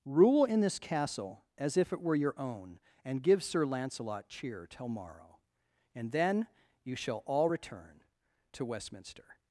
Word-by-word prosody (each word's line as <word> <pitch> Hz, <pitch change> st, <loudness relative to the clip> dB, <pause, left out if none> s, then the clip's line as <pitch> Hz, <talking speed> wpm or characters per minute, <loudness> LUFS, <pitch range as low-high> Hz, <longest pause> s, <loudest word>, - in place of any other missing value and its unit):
"Rule 195 Hz, -, +8 dB
in 220 Hz, -3 st, +3 dB
this 195 Hz, -3 st, +1 dB
castle 145 Hz, -, -4 dB
as 145 Hz, +2 st, -2 dB
if 185 Hz, +1 st, +4 dB
it 185 Hz, -, -4 dB
were 165 Hz, -2 st, +1 dB
your 145 Hz, -1 st, +1 dB
own, 100 Hz, -10 st, -8 dB, 0.3 s
and 130 Hz, 0 st, -4 dB
give 190 Hz, 0 st, +6 dB
Sir 165 Hz, -4 st, +1 dB
Lancelot 130 Hz, -6 st, -5 dB
cheer 115 Hz, -, -9 dB
till 125 Hz, +7 st, -12 dB
morrow, 85 Hz, -7 st, -11 dB, 0.5 s
and 115 Hz, -2 st, -8 dB
then 195 Hz, +8 st, +2 dB, 0.4 s
you 130 Hz, 0 st, -6 dB
shall 110 Hz, -, -3 dB
all 150 Hz, +4 st, +3 dB
return 85 Hz, -, -7 dB, 0.5 s
to -, -, -6 dB
Westminster." -, -, -10 dB
135 Hz, 160 wpm, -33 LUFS, 110-170 Hz, 0.5 s, Rule